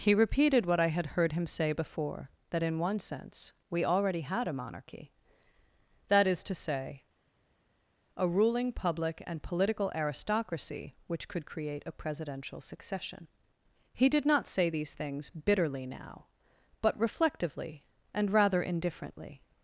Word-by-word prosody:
He 205 -1 +6
repeated 255 +3 +5
what 175 -1 +3
I 165 - +5
had 165 -2 -2
heard 165 -3 +2
him 170 +1 0
say 155 -1 +1
before, 150 -3 -5 0.2
that 170 -1 0
in 160 0 0
one 185 +5 0
sense - - -4 0.2
we 170 -2 +1
already 185 -1 +2
had 190 - -2
a 165 - -2
monarchy; 125 -3 -10 1.0
that 200 0 +8
is 185 -3 +1
to 190 - -3
say, 135 -4 -3 1.1
a 180 - +2
ruling 230 +7 +3
public 165 -2 -2
and 165 -3 -6
political 195 +3 0
aristocracy 155 - -2
which 170 -2 -4
could 175 -7 -6
create 150 -3 -6
a 165 - -7
Presidential 150 -4 -7
succession. - - -7 0.7
He 265 +1 +5
did 295 0 +3
not 295 -1 +5
say 180 -3 +2
these 155 -2 -3
things 145 0 -5
bitterly 155 -6 +1
now, 130 - -12 0.6
but 220 -1 +2
reflectively 175 - -1 0.3
and 205 0 +1
rather 200 -3 +5
indifferently. 175 -2 -5
170 Hz, 145 wpm, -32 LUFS, 155-205 Hz, 1.1 s, that